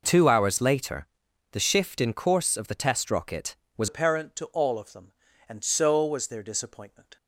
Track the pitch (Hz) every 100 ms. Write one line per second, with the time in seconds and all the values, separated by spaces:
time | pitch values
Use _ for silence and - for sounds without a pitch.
0 | - 175 156 113 101 - 127 139 - 67
1 | - _ _ _ _ 104 - 196 185 -
2 | 117 - 175 180 - - 107 - 139 120
3 | - 95 - 82 - - _ - 110 -
4 | 165 160 151 - 160 170 139 110 101 101
5 | 92 _ _ _ - 107 - - 156 156
6 | 156 143 - 113 104 104 110 - 101 _
7 | _ -